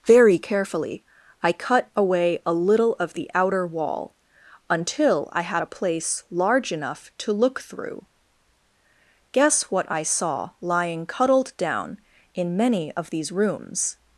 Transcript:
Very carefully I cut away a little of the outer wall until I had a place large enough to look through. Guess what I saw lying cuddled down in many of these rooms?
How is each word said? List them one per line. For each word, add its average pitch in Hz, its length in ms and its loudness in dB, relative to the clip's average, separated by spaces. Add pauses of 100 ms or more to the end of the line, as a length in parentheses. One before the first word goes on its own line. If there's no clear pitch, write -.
Very 226 340 8
carefully 170 640 -4 (380)
I 170 80 2
cut 247 440 0
away 175 500 2
a 170 80 0
little 214 460 2
of 170 140 -4
the - 200 -8
outer 185 320 2
wall 160 500 -6 (540)
until 175 640 0
I 170 80 -2
had 170 220 -4
a - 40 -2
place - 640 -4
large 196 420 0
enough 151 480 -8
to 220 140 -4
look 247 280 0
through. - 440 -12 (1300)
Guess 294 320 4
what - 280 -2
I 160 120 -2
saw 156 480 -4 (100)
lying 175 440 -2
cuddled 262 520 2
down 120 420 -4 (340)
in 175 240 -2
many 208 360 0
of - 160 -6
these 156 220 -6
rooms? - 680 -4 (200)